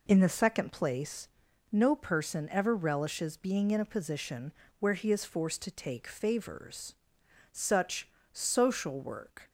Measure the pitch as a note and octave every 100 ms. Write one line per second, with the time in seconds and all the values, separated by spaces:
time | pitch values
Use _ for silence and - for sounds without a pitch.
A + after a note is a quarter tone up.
0 | - G3 F3+ - A3 G#3 - - D3+ B2+
1 | D3+ - - _ _ _ _ G#3 B3 D4
2 | - D#3+ D3 E3 D3 F#3+ G#3 A3 D#3+ C#3+
3 | D3+ - D#3+ D#3 F#3+ G3 G3+ G#3+ G#3+ A3
4 | D#3 D3 - B2 C3+ - - _ G3+ F#3
5 | G#3+ G#3 - E3 D#3+ - - - D3+ B2
6 | - - G#3+ A#3 - - - - - _
7 | _ _ _ - _ - - G3 F3 -
8 | - _ _ - - - B3+ - D#3+ C3+
9 | B2+ G#2+ - - -